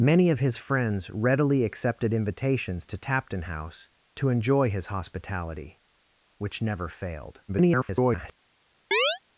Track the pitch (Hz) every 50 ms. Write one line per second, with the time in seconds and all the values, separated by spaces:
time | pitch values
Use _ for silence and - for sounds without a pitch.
0 | 127 139 160 180 180 175 151 117 139 135 120 - - - 139 131 123 110 104 98
1 | 90 - - 107 110 123 135 127 131 143 143 135 117 101 - - - 123 117 _
2 | 123 110 113 113 107 104 95 - 127 135 135 120 - - 90 87 - - - 95
3 | - - 131 131 - - - 92 82 90 80 78 76 85 - - - _ _ _
4 | _ _ _ - 139 131 123 120 104 127 139 139 135 117 98 98 87 - 104 95
5 | 90 - - 92 - - 101 90 85 82 80 80 73 78 _ _ _ _ _ _
6 | _ _ _ _ _ _ _ _ 104 101 - - 113 110 104 87 90 82 - -
7 | 101 90 82 73 57 - - - _ - 95 - 180 175 165 127 131 - 95 -
8 | 127 127 113 90 - - _ _ _ _ _ _ _ _ _ _ _ _ 392 -
9 | 523 587 659 784 _ _ _